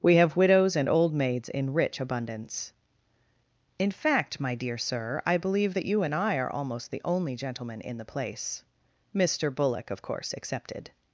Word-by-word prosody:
We 175 - +8
have 170 -1 +6
widows 190 0 +7
and 140 -3 +2
old 165 0 +5
maids 125 -5 0
in 135 -1 -3
rich 165 - +1
abundance. 115 -4 -5 1.0
In 195 +2 +1
fact, 285 +6 +1
my 130 -3 -2
dear 120 -1 -4
sir, 115 0 -3
I 175 +1 +5
believe 195 +2 0
that 190 -4 -2
you 205 0 +2
and 150 -2 -1
I 205 +3 +1
are 130 - -1
almost 125 -5 -5
the - - -6
only 175 -7 -1
gentlemen 120 -3 -7
in 125 -1 -8
the 110 - -10
place, - - -5 0.5
Mister 175 -5 +2
Bullock, 135 -2 -1
of - - -6
course, - - -5
excepted. - - -8
145 Hz, 180 wpm, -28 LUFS, 125-185 Hz, 1.0 s, We